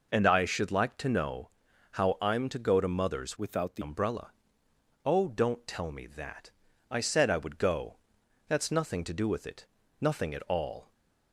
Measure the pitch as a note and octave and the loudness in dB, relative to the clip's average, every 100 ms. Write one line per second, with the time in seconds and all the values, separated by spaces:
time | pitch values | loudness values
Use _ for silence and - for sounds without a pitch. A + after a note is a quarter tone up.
0 | _ A2 F#2+ F#2 F2+ - G#2 F#2+ B2 - | _ 4 6 4 2 -2 0 2 0 -2
1 | C3+ G#2+ C#2+ B1 - _ _ _ _ - | 0 0 0 -6 -12 _ _ _ _ 0
2 | F#2+ - G#2 A2+ C3 B2+ A2+ F#2+ F#2+ F#2 | 0 2 0 0 -2 -2 4 4 4 0
3 | F#2 C#2 B1+ - G#2 G2 F2+ - D2 D#2 | 0 -2 -8 -8 -4 -4 -4 -6 -8 -2
4 | G#2 A#2 - _ _ _ _ _ _ _ | -2 -4 -12 _ _ _ _ _ _ _
5 | C#3 F3+ F#3+ G#2+ A#2 A#2 - - E2 C#2 | 0 2 2 2 2 2 -6 -6 -6 -8
6 | B1 D2 C#2+ - - _ _ _ _ - | -12 -12 -12 -12 -20 _ _ _ _ -4
7 | - D#3+ B2+ E2+ D2+ C#2+ G2 D#2 B1 - | 0 4 4 2 -2 0 2 2 -4 -14
8 | _ _ _ _ _ D3+ - D#3+ D#3 F#2 | _ _ _ _ _ -2 0 -2 0 -4
9 | E2 F2 A2 E2 - - - _ _ _ | -4 -2 0 -2 -4 -14 -20 _ _ _
10 | D3+ D3+ - - - F2 D#2 - - _ | -2 0 -4 -4 -2 -2 -2 -8 -16 _
11 | _ _ _ | _ _ _